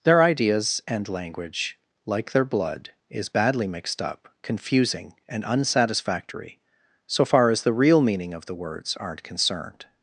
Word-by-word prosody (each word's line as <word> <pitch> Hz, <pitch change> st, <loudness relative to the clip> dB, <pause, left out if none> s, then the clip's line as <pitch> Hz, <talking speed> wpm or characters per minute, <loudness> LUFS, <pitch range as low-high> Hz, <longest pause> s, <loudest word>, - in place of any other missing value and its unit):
Their 165 Hz, 0 st, +8 dB
ideas 110 Hz, -10 st, +3 dB
and 105 Hz, -3 st, -4 dB
language, 90 Hz, -3 st, -6 dB, 0.3 s
like 105 Hz, +1 st, -3 dB
their 130 Hz, 0 st, +3 dB
blood, 130 Hz, -, -4 dB, 0.2 s
is -, -, -6 dB
badly 125 Hz, -5 st, +1 dB
mixed 85 Hz, -2 st, -5 dB
up, -, -, -8 dB
confusing, 125 Hz, +2 st, -1 dB
and 110 Hz, -, -6 dB
unsatisfactory, 120 Hz, -2 st, -1 dB, 0.5 s
so -, -, +2 dB
far 120 Hz, -1 st, +6 dB
as 115 Hz, -, +1 dB
the 120 Hz, -, +3 dB
real 150 Hz, +7 st, +7 dB
meaning 95 Hz, -8 st, 0 dB
of 85 Hz, -1 st, -12 dB
the 90 Hz, -, -9 dB
words 85 Hz, -3 st, -6 dB
aren't -, -, -9 dB
concerned. -, -, -2 dB
110 Hz, 150 wpm, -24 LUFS, 95-130 Hz, 0.5 s, Their